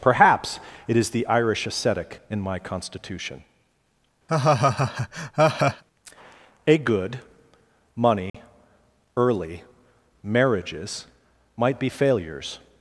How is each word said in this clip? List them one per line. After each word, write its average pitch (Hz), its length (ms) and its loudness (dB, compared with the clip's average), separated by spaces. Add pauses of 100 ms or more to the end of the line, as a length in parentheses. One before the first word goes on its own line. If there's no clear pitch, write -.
Perhaps 135 580 4 (280)
it 117 80 2
is 113 140 2
the 117 160 -4
Irish 113 400 0
ascetic 101 640 -4
in 107 100 -4
my 95 180 -6
constitution. - 840 -12 (3250)
A 156 100 6
good 120 420 -2 (760)
money 104 460 0 (760)
early 90 460 -2 (600)
marriages 104 840 -2 (520)
might 127 220 0
be 131 100 -2
failures. 92 720 -2 (220)